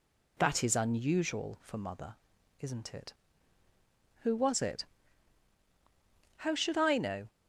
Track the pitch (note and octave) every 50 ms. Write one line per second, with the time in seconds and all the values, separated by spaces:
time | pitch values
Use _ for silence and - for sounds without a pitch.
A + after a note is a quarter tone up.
0 | _ _ _ _ _ _ _ - F3+ C#3+ C#3+ - - A#2 - A#2+ A2+ A2+ A#2 A2+
1 | A#2+ C#3+ E3+ F3+ E3+ - - G#2+ G#2+ G#2+ G#2 - - - - A2 G2+ F#2 F#2 -
2 | - - A2 _ _ _ _ _ _ _ _ _ - C3+ B2+ A2+ A2+ - - -
3 | - - - _ _ _ _ _ _ _ _ _ _ _ _ _ _ _ _ _
4 | _ _ _ _ - A#3 A3+ A3+ C4 C4+ B3+ - - G2 - - - _ _ _
5 | _ _ _ _ _ _ _ _ _ _ _ _ _ _ _ _ _ _ _ _
6 | _ _ _ _ _ _ _ - - D#4 D#4+ D4 - E4+ D#4 D#4+ D#4 D#4 D4 B3
7 | D3+ G2 G2 G2 G2+ A2 _ _ _